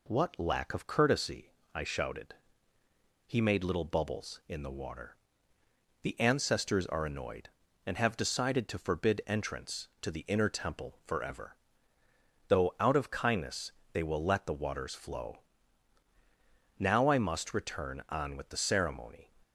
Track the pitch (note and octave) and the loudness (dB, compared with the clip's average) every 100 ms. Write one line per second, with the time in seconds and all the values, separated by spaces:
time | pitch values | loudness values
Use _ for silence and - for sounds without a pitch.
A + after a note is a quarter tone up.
0 | - A2 F3 - E2+ C2 C2 F2+ - - | -2 0 0 0 0 0 -2 -6 -2 4
1 | D3 B2 - A#1+ - _ _ D#2+ D2 - | 6 4 0 -8 -14 _ _ -6 -4 -2
2 | C2+ - - - _ _ _ _ _ _ | -2 -4 -12 -20 _ _ _ _ _ _
3 | _ _ _ A#2+ G#2+ G2+ F2+ F2 D#2+ E2 | _ _ _ 2 4 4 2 0 2 0
4 | D#2 C2+ - - - E2 C#2 C2+ C2 C2 | 0 -4 -8 -16 -10 -8 -6 -8 -10 -10
5 | A#1 - _ _ _ _ _ _ _ _ | -14 -18 _ _ _ _ _ _ _ _
6 | - - A#2 C3+ - A2 - G2+ F2 D#2+ | -6 2 4 4 2 0 2 0 2 -2
7 | D#2 C#2 B1 A1+ - _ _ _ - G2+ | -2 -4 -8 -10 -16 _ _ _ -6 0
8 | A#2 A#2 G#2+ - B2+ C3 G#2+ G2 - E2 | 0 2 -2 0 2 0 -2 -6 -2 2
9 | A2+ G#2 - G#2+ - B1 - - - _ | 2 2 0 -2 -2 -8 -10 -12 -12 _
10 | - D#2+ - G#2 G#2+ - F2+ - - - | -6 -6 0 2 2 0 -6 -6 -10 -12
11 | - D#2 C2+ - - - _ _ _ _ | -6 -4 -4 -8 -14 -16 _ _ _ _
12 | _ _ _ _ _ F#2+ F2+ - A2+ C#3+ | _ _ _ _ _ 4 4 4 4 4
13 | B2 - A#2+ G#2+ C2 - - _ _ F2 | 0 0 2 2 -2 -8 -10 _ _ -2
14 | D#2+ D#2 E2 G2 - D2 C#2+ C#2 B1+ - | 0 0 2 2 0 -4 -4 -4 -8 -10
15 | - C2 A1+ - _ _ _ _ _ _ | -8 -8 -8 -12 _ _ _ _ _ _
16 | _ _ _ _ _ _ _ _ F#2+ A2 | _ _ _ _ _ _ _ _ 2 4
17 | C#3 C#3 G2 D#2+ - G#2+ - - C#2 C2+ | 6 4 2 -2 -2 -4 -4 -8 -8 -8
18 | - D#2 C#2+ C#2 - - - G2+ E2 C2 | -6 -4 -4 -6 -8 -6 0 2 2 -2
19 | A#1 - - _ _ | -12 -16 -20 _ _